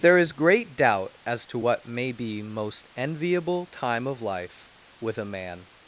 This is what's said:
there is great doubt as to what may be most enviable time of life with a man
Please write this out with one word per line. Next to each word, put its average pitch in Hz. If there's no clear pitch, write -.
there 175
is 170
great 175
doubt 104
as 117
to -
what 117
may 123
be 110
most 107
enviable 175
time 123
of 131
life 92
with 113
a 107
man 92